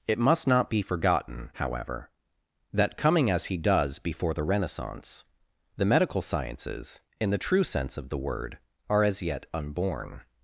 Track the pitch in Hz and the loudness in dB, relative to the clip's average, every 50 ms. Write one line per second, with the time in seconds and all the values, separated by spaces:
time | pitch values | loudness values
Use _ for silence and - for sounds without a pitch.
0 | _ - 107 110 120 131 165 - - 135 127 127 - - 113 107 95 - 90 85 | _ -2 0 2 4 4 4 4 4 4 4 4 4 2 0 0 0 0 -2 2
1 | 90 92 87 71 - - 58 58 58 57 _ - 69 64 60 60 58 62 62 57 | 2 4 2 2 0 -4 -10 -10 -10 -12 _ -4 -4 -2 -2 -4 -4 -6 -8 -8
2 | - _ _ _ _ _ _ _ _ _ _ _ _ _ - 98 104 - - - | -8 _ _ _ _ _ _ _ _ _ _ _ _ _ 0 0 0 0 0 0
3 | - 151 170 170 135 110 92 85 - - 98 85 80 101 98 82 73 71 65 - | 2 4 4 4 4 4 2 2 0 0 -2 0 2 4 4 4 2 0 -2 -4
4 | _ 85 78 - 92 82 78 - 76 80 95 104 92 - - - 62 53 52 - | _ -6 -4 -2 -2 -2 0 0 0 0 2 0 0 -2 -4 -6 -6 -8 -10 -8
5 | - - - - - _ _ _ _ _ _ _ _ _ _ - 98 101 117 156 | -6 -6 -6 -6 -8 _ _ _ _ _ _ _ _ _ _ 0 2 4 4 4
6 | 185 - - 98 85 - - 76 65 58 58 - - 58 53 55 57 - - - | 2 2 0 -4 -2 0 -2 -2 -2 -4 -8 -8 -8 -8 -6 -8 -8 -10 -12 -14
7 | _ _ _ _ 110 98 101 95 - - 185 196 180 - - 80 65 65 - 73 | _ _ _ _ -2 0 0 -2 0 2 2 2 2 2 0 -2 -2 -2 -6 -8
8 | 69 67 73 69 65 69 62 53 58 58 65 - _ _ _ _ _ - 104 104 | -6 -6 -6 -4 -4 -4 -4 -4 -6 -10 -10 -14 _ _ _ _ _ 0 2 4
9 | 104 104 98 - 92 82 73 - - _ - 80 76 73 73 90 92 95 78 60 | 4 4 2 0 -2 -2 -4 -6 -8 _ -6 -6 -4 -4 -4 -2 -2 -2 -2 -4
10 | 52 50 50 - - _ _ _ | -8 -10 -14 -16 -18 _ _ _